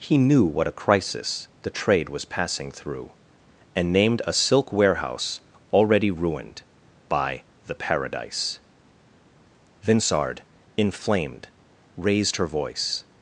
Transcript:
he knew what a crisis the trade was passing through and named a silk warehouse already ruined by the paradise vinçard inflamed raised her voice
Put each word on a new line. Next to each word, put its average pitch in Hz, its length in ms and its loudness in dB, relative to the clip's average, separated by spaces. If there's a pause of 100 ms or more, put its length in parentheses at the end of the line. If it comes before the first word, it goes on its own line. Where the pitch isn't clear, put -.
he - 160 2
knew 131 280 6
what 80 220 0
a 82 40 -4
crisis - 760 0 (140)
the - 80 -8
trade 87 400 2
was 71 160 -10
passing 76 460 -6
through 65 400 -10 (640)
and 87 180 0
named 110 320 4
a - 80 -2
silk - 400 0
warehouse 80 640 0 (320)
already 104 380 4
ruined 80 540 -4 (460)
by 67 340 -2 (240)
the 73 80 -8
paradise - 880 -6 (1200)
vinçard 80 540 0 (380)
inflamed 92 720 -2 (480)
raised 101 400 0
her 90 100 -2
voice 73 600 -6 (160)